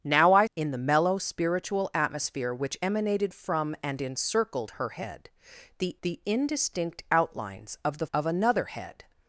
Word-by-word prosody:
Now 155 +5 +7
I 200 +2 +9
in 155 -2 -2
the 130 - -5
mellow, 155 +8 +3
spiritual 185 +2 -1
atmosphere 145 -5 -1
which 135 +2 -4
emanated 205 0 0
from 155 -1 -2
and 140 -1 -4
encircled 215 - -1
her - - -4
head, - - -10 0.5
the 185 -2 -3
the 175 -2 -4
indistinct 230 - -1
outlines 110 -10 0
of 150 0 -1
the 160 - -2
of 150 +1 +1
another 195 +9 +2
head. - - -12
165 Hz, 150 wpm, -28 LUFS, 145-195 Hz, 0.5 s, I